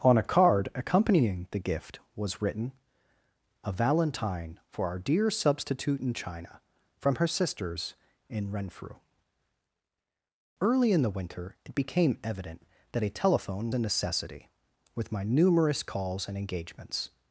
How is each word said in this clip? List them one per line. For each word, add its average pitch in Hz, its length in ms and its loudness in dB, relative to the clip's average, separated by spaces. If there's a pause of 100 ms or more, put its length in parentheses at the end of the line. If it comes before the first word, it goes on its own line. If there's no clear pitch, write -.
On 127 140 8
a 107 60 4
card 113 500 4
accompanying 127 760 2
the 101 80 -2
gift 87 400 -4 (160)
was 101 260 -4
written: 107 300 -2 (920)
"A 101 80 -2
valentine 104 960 0
for 95 200 -2
our 90 100 -4
dear 175 320 2
'substitute 143 720 0
in 123 140 -2
China,' 85 440 -10 (380)
from 135 200 2
her 170 100 2
sisters - 680 -4 (340)
in 104 240 -6
Renfrew." 101 440 -8 (1600)
Early 240 320 4
in 165 120 6
the 104 120 0
winter 90 400 -6 (120)
it - 80 -14
became 143 480 2
evident 92 420 -6 (280)
that 110 100 2
a 101 80 0
telephone 117 600 0
a 127 60 -2
necessity, 85 680 -4 (440)
with 113 200 -4
my 101 100 -4
numerous 156 600 2
calls 95 440 -6
and 98 100 -8
engagements. 92 760 -8 (200)